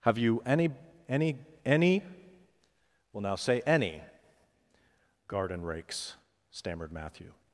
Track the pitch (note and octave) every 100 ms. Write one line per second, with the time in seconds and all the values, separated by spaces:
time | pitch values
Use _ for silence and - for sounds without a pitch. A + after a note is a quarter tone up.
0 | A#2+ A2 A#2 A#2 B2 D3 E3 C3+ - -
1 | - C3+ D#3+ C#3 - - B2+ D3+ F3 F#3+
2 | - - - - _ _ _ _ _ _
3 | _ G#2 G2+ F#2+ - B2 C#3+ D#3+ G2+ D#2
4 | - - _ _ _ _ _ _ _ _
5 | _ _ - G2+ F#2 F2+ E2+ E2 - -
6 | - - _ _ _ - F#2 E2+ D#2 D#2+
7 | D#2 - E2+ D#2 _